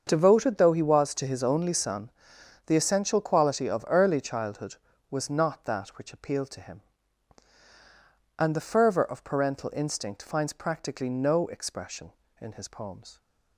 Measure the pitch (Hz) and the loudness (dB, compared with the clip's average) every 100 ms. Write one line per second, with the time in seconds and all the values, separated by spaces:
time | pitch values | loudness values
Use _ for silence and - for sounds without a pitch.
0 | - 160 185 220 269 202 175 165 151 151 | 0 4 8 8 4 4 4 6 4 4
1 | 143 - 135 131 123 151 175 170 - 101 | 4 -4 -4 -2 0 0 0 -2 -4 -6
2 | 113 _ - - - - - 160 - 196 | -8 _ -20 -20 -20 -20 0 0 2 0
3 | 202 208 - 180 147 135 120 110 - 170 | 0 -2 2 2 4 0 -4 -4 0 4
4 | 196 147 - 120 107 101 98 - _ _ | 4 2 -2 -6 -6 -8 -14 -14 _ _
5 | _ 135 - 147 160 - - 104 92 - | _ -8 -4 -2 -2 -2 -6 -6 -6 -16
6 | - - - 139 135 - - 92 _ _ | -18 -16 -4 -4 -4 -12 -18 -20 _ _
7 | _ _ _ _ _ _ _ - - - | _ _ _ _ _ _ _ -20 -20 -20
8 | _ _ _ - 160 156 - 220 226 175 | _ _ _ -2 0 0 0 4 4 4
9 | - 131 - 143 139 139 - - 147 - | -2 -4 -4 0 0 -2 -8 -4 -4 -4
10 | 104 101 - 156 151 - 175 160 - - | -8 -10 -6 -4 -4 -6 -8 -6 -8 -6
11 | 127 127 139 165 170 - - - 90 - | -6 0 2 2 0 -6 -10 -10 -12 -14
12 | 82 _ _ _ 113 104 101 - 104 90 | -16 _ _ _ -14 -14 -16 -12 -12 -12
13 | - - _ _ _ | -18 -20 _ _ _